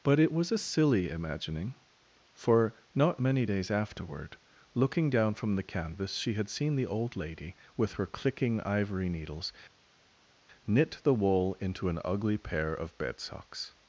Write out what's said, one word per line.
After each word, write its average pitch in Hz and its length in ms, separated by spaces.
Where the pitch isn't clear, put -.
But 143 160
it 156 120
was 165 200
a 226 60
silly 127 520
imagining, 80 640
for 113 400
not 147 240
many 131 260
days 98 260
afterward, 87 680
looking 139 360
down 110 260
from 104 220
the 95 60
canvas, 87 520
she 113 200
had 104 140
seen 147 280
the 127 100
old 110 300
lady, 80 400
with 110 180
her 95 140
clicking 120 540
ivory 101 480
needles, 80 420
knit 127 360
the 139 120
wool 95 460
into 92 300
an 82 120
ugly 104 360
pair 78 340
of 82 240
bed 64 240
socks. - 540